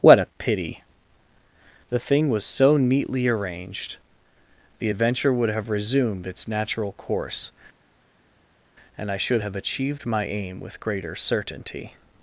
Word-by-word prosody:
"What - - +12
a - - 0
pity! - - -3 1.1
The 125 - +1
thing 145 +3 +2
was 105 -3 +3
so 135 +6 +7
neatly 130 -2 +1
arranged! 95 -5 -4 0.8
The 110 - -2
adventure 115 +6 +2
would 120 -2 +1
have 110 0 -4
resumed 105 -2 0
its 95 0 -3
natural 110 -1 -3
course, - - -2 1.5
and 105 -1 -6
I 100 - -3
should 115 +2 +1
have 105 -2 -6
achieved 135 +8 -2
my 110 -3 -1
aim 95 -3 -6
with - - -13
greater 95 -7 -5
certainty. - - 0
110 Hz, 135 wpm, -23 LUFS, 100-125 Hz, 1.5 s, What